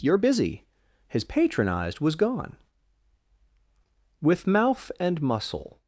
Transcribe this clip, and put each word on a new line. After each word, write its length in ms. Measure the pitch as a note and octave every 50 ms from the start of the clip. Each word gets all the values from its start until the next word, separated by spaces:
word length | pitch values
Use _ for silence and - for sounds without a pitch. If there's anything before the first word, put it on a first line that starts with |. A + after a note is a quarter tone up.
| -
You're 140 | C#3 F3+
busy. 480 | G3+ G#3 C4 C4+ A3+ A#2 E2+ - - _ _ _ _ _ _ _ _ _
His 160 | _ - A#2
patronized 760 | - - - D4+ E4+ - - - G#2+ F#2+ F2+ F2 F2 F2 E2+ -
was 160 | D3 D#3 D#3
gone. 400 | D#3+ G#3 A3+ B3+ E3+ - - - _ _ _ _ _ _ _ _ _ _ _ _ _ _ _ _ _ _ _ _ _ _ _ _ _ _ _ _ _ _ _ _ _
With 260 | D3 D3+ F3+ F3 -
mouth 440 | F#3+ G3 G#3 A#3 C4 B3+ - - - - _
and 220 | F3 F3+ F3+ D#3+
muscle. 560 | C#3+ C3 A#2 A2 - - - D2+ - G1+ - _ _